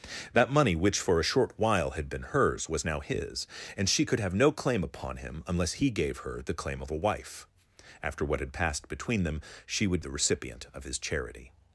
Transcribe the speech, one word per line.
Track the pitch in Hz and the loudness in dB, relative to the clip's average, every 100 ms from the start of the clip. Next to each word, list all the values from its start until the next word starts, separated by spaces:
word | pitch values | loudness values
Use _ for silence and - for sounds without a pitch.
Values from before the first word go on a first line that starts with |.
| - - - | -10 -12 2
That | 117 120 | 4 6
money | 143 127 | 6 6
which | 80 101 - | 6 4 4
for | - 82 | 2 4
a | |
short | 78 135 107 - | 4 2 2 2
while | 110 101 71 | 4 4 2
had | - 69 | -2 -6
been | 65 | -6
hers | 65 143 95 57 - | -2 2 2 2 -2
was | 78 | -2
now | 82 73 | 0 -4
his; | - - - - - - - - | -2 -4 -4 -8 -10 -12 -12 -2
and | 98 | 0
she | - 147 | 2 2
could | 135 | 2
have | 98 | 2
no | 92 143 | 4 4
claim | 151 147 117 | 4 0 0
upon | 71 - 65 62 | -2 -6 -8 -8
him | 64 73 - | -8 -8 -2
unless | 87 87 | 0 0
he | - 139 | 2 0
gave | 104 73 62 | 2 -2 -2
her | - 60 | -8 -8
the | - | -6
claim | 90 73 67 | -4 -4 -6
of | 67 | -4
a | 78 | 0
wife. | 104 - - - - _ _ - - - | 0 0 -8 -16 -18 _ _ -20 -20 -8
After | 76 - | -6 -2
what | 73 71 | 0 0
had | 64 | -2
passed | - 82 73 - | 0 0 0 -8
between | - - 113 | -6 0 2
them | 82 76 - - - | 2 -2 -8 -18 -6
she | - 101 | 0 2
would | 87 | 2
the | 71 | -2
recipient | 69 - - 64 58 - | -2 2 0 -2 -12 -12
of | 69 | -12
his | 69 - | -8 -6
charity. | - 76 62 - - _ _ | -2 -4 -4 -10 -18 _ _